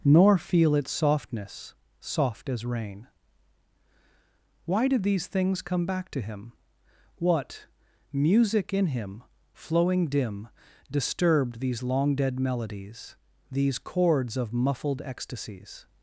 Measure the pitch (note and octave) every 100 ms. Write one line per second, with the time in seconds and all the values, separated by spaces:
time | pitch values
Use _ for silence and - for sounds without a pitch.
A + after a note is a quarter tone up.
0 | C#3+ D#3 G3+ F#3+ - F3 D#3+ D3 C#3 -
1 | D3 D3 - A2 G2 - - _ _ _
2 | - - C3 A2 - A#2+ A#2+ A#2+ G#2+ G2
3 | B2 _ _ _ _ _ _ _ _ _
4 | _ _ _ _ _ _ - G3 C4 B3+
5 | G3 G3 - F#3+ F#3 F#3+ - F3+ E3+ F#3
6 | F3+ C#3 G#2 G2+ A2+ _ _ _ _ _
7 | _ _ F3 D#3+ - - - _ _ _
8 | _ C#3 D3+ G#3+ A3 G#3+ - G3 F#3 B2
9 | G2 G#2 - _ _ - - E3 F3 F#3
10 | D#3+ C#3 A#2+ G2+ A2+ _ - - _ C#3+
11 | - - F3 D#3 B2+ A2+ B2+ A#2 B2 C3
12 | C#3+ C3+ C3+ B2+ C3 B2 A2 G2+ G2 A2+
13 | - - _ _ _ C3 C#3 B2+ - F3+
14 | F3+ D3 B2 B2+ A2+ A#2+ C3 C3+ D3 C3+
15 | - B2 - A2 - F#2+ - - - _